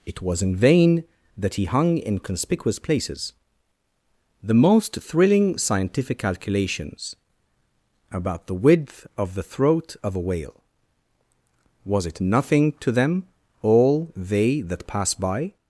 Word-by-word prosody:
It - - -12
was 90 -1 -3
in 95 -1 -1
vain 165 - +5 0.3
that 100 -1 -4
he 100 -1 -3
hung 165 - +2
in 105 -8 -4
conspicuous 95 -2 -3
places - - -3 1.1
the 110 +3 -1
most 210 - +5
thrilling 190 +2 +3
scientific 110 +6 -2
calculations 95 -2 -4 1.0
about 95 -2 -6
the 95 - -6
width 145 - +3
of 95 -3 -5
the 95 - -5
throat 160 +8 0
of 100 -2 -4
a 95 - -4
whale. 90 -3 -6 1.2
Was 100 -2 -1
it 80 - -11
nothing 145 - +2
to 130 - -1
them 155 +10 +1 0.4
all 130 +9 +4
they 105 +9 0
that 90 0 -9
pass 100 +1 -1
by? 95 - -4
110 Hz, 130 wpm, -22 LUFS, 95-155 Hz, 1.2 s, vain